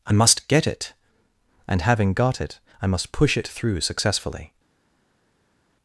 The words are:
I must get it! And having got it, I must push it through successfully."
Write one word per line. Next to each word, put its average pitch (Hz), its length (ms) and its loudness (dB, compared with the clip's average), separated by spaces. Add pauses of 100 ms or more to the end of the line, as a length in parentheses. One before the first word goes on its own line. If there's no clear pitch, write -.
I - 80 0
must 110 360 4
get 156 180 4
it! - 280 -8 (720)
And 90 140 0
having 107 320 2
got 127 260 0
it, 76 200 -10 (220)
I 98 40 -2
must 92 260 -2
push - 240 2
it 113 120 -4
through 104 340 -4
successfully." 80 720 -4 (1300)